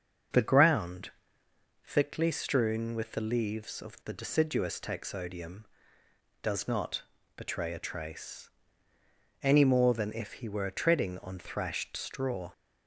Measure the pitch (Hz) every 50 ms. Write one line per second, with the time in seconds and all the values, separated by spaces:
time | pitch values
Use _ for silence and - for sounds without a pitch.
0 | _ _ _ _ _ _ - 131 113 - 135 135 156 170 156 110 90 87 90 92
1 | 98 - _ _ _ _ _ _ _ _ _ _ _ _ _ _ _ - - 143
2 | 143 - - - 160 165 156 - - - - 131 117 110 110 113 113 113 117 113
3 | 110 - - 117 110 110 120 120 113 104 107 110 107 - - - - - - -
4 | _ - 101 - 107 - - - 156 156 - 113 92 87 - - - - - -
5 | - - - 95 90 90 92 85 82 82 90 104 107 _ _ _ _ _ _ _
6 | _ _ _ _ _ _ _ _ - 110 101 98 - - 120 107 87 - - -
7 | - _ _ _ _ _ _ - - - - - 85 82 85 80 - - - -
8 | 78 80 82 - - - - - - - _ _ _ _ _ _ _ _ _ _
9 | _ _ _ _ _ _ _ _ - 139 143 147 143 135 131 123 123 123 120 110
10 | 107 104 - 113 107 - - - 123 107 98 104 98 98 - - - 165 170 -
11 | 113 90 90 92 - 92 95 90 - - - 104 92 85 - - - - - -
12 | - - - - 135 131 120 95 87 85 - _ _ _ _ _ _